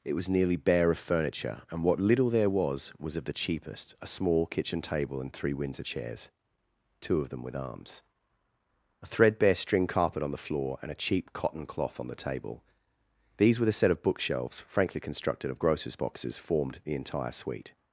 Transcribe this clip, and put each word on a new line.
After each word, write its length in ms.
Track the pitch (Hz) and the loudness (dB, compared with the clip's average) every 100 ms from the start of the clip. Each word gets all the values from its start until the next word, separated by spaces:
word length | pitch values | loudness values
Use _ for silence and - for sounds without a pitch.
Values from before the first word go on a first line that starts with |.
It 100 | 65 | -4
was 160 | 76 92 | -4 0
nearly 260 | 92 92 | 2 4
bare 340 | 85 - 87 85 | 2 4 6 4
of 80 | 80 | 2
furniture, 640 | - 85 76 - 60 53 - | 0 0 0 -4 -8 -8 -8
and 140 | 82 | 0
what 160 | 85 78 | 2 4
little 320 | 98 120 123 | 4 4 4
there 180 | 117 101 | 4 2
was 420 | 98 78 69 - - | 2 0 -2 -4 -6
was 180 | 78 | -6
of 100 | 78 | -6
the 140 | 67 71 | -6 -6
cheapest 540 | - 80 - - - - | -4 -4 -6 -12 -14 -10
a 60 | - | -6
small 400 | - 92 82 82 | -2 2 2 2
kitchen 340 | - - 82 | -2 -4 -6
table 400 | - 78 67 67 | -4 -2 -2 -4
and 100 | 67 | -8
three 220 | - 71 | -4 -4
Windsor 300 | 69 71 67 | -2 -4 -6
chairs 480 | 67 - 58 57 - _ _ _ _ _ _ _ | -8 -8 -8 -10 -14 _ _ _ _ _ _ _
(two 180 | - 82 | -2 0
of 100 | 67 | 0
them 140 | 65 | -8
with 120 | 62 | -8
arms); 460 | 67 65 50 50 - _ _ _ _ _ _ _ _ _ _ | -8 -8 -10 -16 -20 _ _ _ _ _ _ _ _ _ _
a 20 | |
threadbare 480 | - - 113 110 104 | -10 6 6 6 4
string 320 | 90 - 98 | 4 2 2
carpet 380 | 92 92 85 78 | 2 2 0 0
on 80 | 73 | -4
the 100 | 69 | -6
floor, 380 | - 73 67 67 | -4 -2 -2 -4
and 80 | 78 | -8
a 120 | 73 | -6
cheap 320 | - 95 - | 0 0 -2
cotton 340 | - - 80 73 | -4 -4 -4 -8
cloth 320 | - 67 - | -4 -4 -4
on 80 | 62 | -10
the 80 | |
table; 480 | - - 65 52 57 _ _ _ _ _ _ _ - | -6 -4 -4 -6 -12 _ _ _ _ _ _ _ 4
these, 220 | 107 117 | 6 6
with 100 | 113 | 2
a 100 | 104 | 4
set 120 | 101 | 4
of 100 | 82 | 4
bookshelves, 600 | 95 - - 65 62 - | 2 0 -2 -2 -4 -8
frankly 380 | - - 92 - | -2 0 0 -2
constructed 520 | - 71 - - 69 | -6 -4 -2 -2 -6
of 100 | 65 | 0
grocer's 380 | 82 78 - - | 2 2 -2 -4
boxes, 420 | 65 - 60 - | -6 -4 -8 -8
formed 420 | - 80 67 - | -2 -2 -2 -6
the 100 | 76 | -6
entire 380 | 71 65 73 62 | -6 -4 -4 -4
suite. 420 | - - 55 - _ _ | -6 -8 -8 -12 _ _